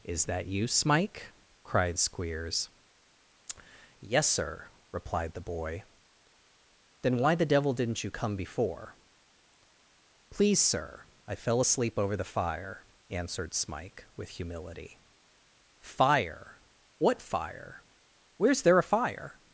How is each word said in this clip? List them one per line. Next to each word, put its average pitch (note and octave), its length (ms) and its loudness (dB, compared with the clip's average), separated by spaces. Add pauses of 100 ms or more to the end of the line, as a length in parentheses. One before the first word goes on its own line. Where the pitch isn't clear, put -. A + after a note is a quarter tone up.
'Is E2+ 220 -2
that F2+ 220 -4
you, G2 200 -2
Smike?' - 640 0 (320)
cried F2+ 360 2
Squeers. E2 680 -2 (1300)
'Yes, B2+ 280 2
sir,' - 440 -2 (220)
replied E2 440 -4
the F#2 60 -10
boy. E2+ 440 -6 (1160)
'Then B2+ 160 2
why C#3+ 180 4
the E3+ 120 2
devil C#3+ 260 4
didn't A#2 320 -2
you G2 60 -4
come G#2 260 -2
before?' F#2+ 580 -4 (1300)
'Please, G3+ 320 4
sir, - 440 -2 (220)
I G#2 80 -6
fell A#2+ 260 0
asleep A#2+ 380 2
over G2+ 200 0
the F#2+ 80 -4
fire,' F2+ 600 -4 (240)
answered F2 440 -6
Smike, - 520 -8 (120)
with - 140 -10
humility. E2+ 680 -10 (800)
'Fire! - 840 0 (380)
what G3 240 2
fire? - 640 -6 (540)
Where's B3+ 260 4
there F3 160 8
a E3 40 6
fire? G#3 540 0 (180)